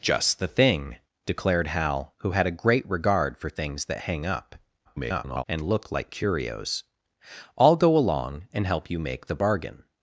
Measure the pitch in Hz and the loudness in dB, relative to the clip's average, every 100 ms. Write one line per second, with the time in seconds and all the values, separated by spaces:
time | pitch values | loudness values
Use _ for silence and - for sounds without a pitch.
0 | - 67 - - 90 - 131 80 69 60 | 0 0 0 -2 -2 4 4 2 -4 -14
1 | _ _ - - 95 87 78 82 78 69 | _ _ -8 -2 2 2 0 -2 0 -2
2 | 71 _ 98 95 90 85 113 123 - 90 | -6 _ -2 0 0 2 2 2 0 0
3 | 95 98 71 64 78 - 76 71 - - | 2 2 0 -4 -8 -6 -6 -6 -6 -6
4 | - 80 80 78 - - _ _ _ - | -4 -4 -4 -6 -8 -20 _ _ _ -8
5 | 62 90 65 65 65 82 78 107 - 73 | -4 -4 -4 -6 -4 -4 -2 -2 -2 -6
6 | - - 104 82 58 53 52 - - _ | -6 -4 -2 0 -4 -6 -8 -8 -10 _
7 | _ _ - - - - 139 165 170 160 | _ _ -20 -20 -20 4 6 8 6 6
8 | 113 73 64 73 92 110 92 82 - 87 | 4 2 -2 -8 -6 -2 0 0 -2 -4
9 | 73 64 - 73 101 101 58 67 _ _ | -2 -6 -6 0 0 0 -4 -14 _ _